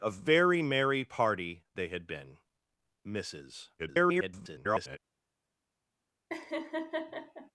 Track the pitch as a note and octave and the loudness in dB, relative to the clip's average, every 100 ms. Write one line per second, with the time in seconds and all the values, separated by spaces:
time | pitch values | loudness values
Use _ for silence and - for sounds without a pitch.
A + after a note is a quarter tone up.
0 | A2 F#2+ B2+ D#3+ F3+ F3 D3 C3+ C3+ C3+ | -2 -2 6 6 8 4 2 2 4 2
1 | B2+ - A2 G2 E2+ E2+ _ - F2 F2 | -2 2 2 2 -2 -8 _ -6 -4 -4
2 | E2+ D2+ C2+ C#2+ _ _ _ _ _ _ | -8 -10 -12 -20 _ _ _ _ _ _
3 | G2 G#2 - D#2 C2+ - - _ E2 E3+ | -6 -6 -6 -12 -14 -18 -20 _ -2 2
4 | F3 F3+ F#2+ F#2 F3 - G#2 A2 B2+ C3+ | 4 2 -2 -8 -14 -8 0 0 -2 -14
5 | _ _ _ _ _ _ _ _ _ _ | _ _ _ _ _ _ _ _ _ _
6 | _ _ _ D#4+ - D#4 D#4+ D#4 D#4+ D#4+ | _ _ _ -14 -8 -8 -4 -6 -4 -6
7 | D#4+ - - - - | -6 -12 -14 -18 -20